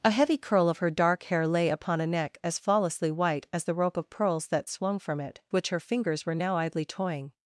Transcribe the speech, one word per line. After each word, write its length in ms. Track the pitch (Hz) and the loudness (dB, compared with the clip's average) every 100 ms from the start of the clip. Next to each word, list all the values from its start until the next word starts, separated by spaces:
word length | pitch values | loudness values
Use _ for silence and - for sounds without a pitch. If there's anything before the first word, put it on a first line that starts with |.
A 60 | 220 | 2
heavy 260 | 220 294 | 4 2
curl 320 | 302 - 202 170 | 2 2 4 4
of 120 | 160 | 2
her 100 | 170 | -2
dark 320 | 156 170 180 | 2 2 2
hair 220 | - 170 | 0 0
lay 240 | 160 170 170 | 2 2 2
upon 320 | - - 165 | 0 -2 -2
a 60 | 160 | 0
neck 320 | 170 151 - | -2 -2 -6
as 140 | 170 - | -6 -4
flawlessly 540 | - 208 180 - 160 | 0 2 2 0 -2
white 340 | 160 175 147 - | 0 0 0 -4
as 120 | 170 | -4
the 100 | - | -2
rope 220 | 170 180 175 | 0 0 0
of 120 | 160 | -8
pearls 380 | - 208 160 - | -2 0 0 0
that 200 | - - | -2 -2
swung 300 | - 190 202 | -4 -4 -4
from 220 | - 147 | -4 -6
it, 220 | 139 - _ | -6 -12 _
which 180 | 185 - | -2 0
her 100 | 175 | -4
fingers 440 | - 240 220 156 | -2 -2 0 -2
were 120 | - 165 | -2 -2
now 200 | 180 180 | -2 0
idly 280 | 165 160 | -2 -4
toying. 480 | 151 - 190 147 139 _ _ | -6 -4 -4 -4 -10 _ _